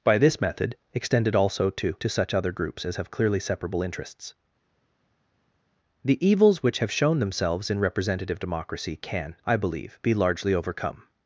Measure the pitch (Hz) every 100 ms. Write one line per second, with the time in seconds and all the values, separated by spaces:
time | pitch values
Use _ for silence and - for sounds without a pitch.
0 | - 107 147 - 92 - 104 - _ -
1 | - 120 113 101 98 - 98 - 92 -
2 | 113 - 92 98 92 90 80 - 87 -
3 | - - 110 101 - 92 87 87 90 87
4 | 71 - - _ _ _ _ _ _ _
5 | _ _ _ _ _ _ _ _ _ _
6 | 123 135 185 202 214 185 123 - 110 -
7 | 147 160 101 - 87 87 107 101 98 -
8 | 95 90 92 85 90 82 - 82 - 80
9 | - 95 76 - - 113 98 80 - -
10 | 120 107 90 87 98 92 87 - 92 -
11 | _ _